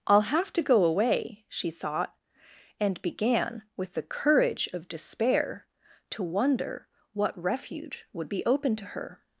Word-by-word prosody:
"I'll 210 +5 +6
have 345 +5 +2
to 340 - +2
go 235 -8 +6
away," 210 +4 +2
she - - -2
thought, 155 -2 -3 0.6
and 200 -4 +1
began, 230 +4 0
with 185 -1 -5
the - - -2
courage 460 +12 +3
of 180 -1 -6
despair, 220 +10 0 0.4
to 205 - -4
wonder 220 +10 0 0.3
what 205 -2 -1
refuge 270 - -4
would 165 -5 -6
be 195 - -2
open 270 -1 +3
to 205 - -8
her. - - -9
210 Hz, 145 wpm, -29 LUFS, 180-260 Hz, 0.6 s, I'll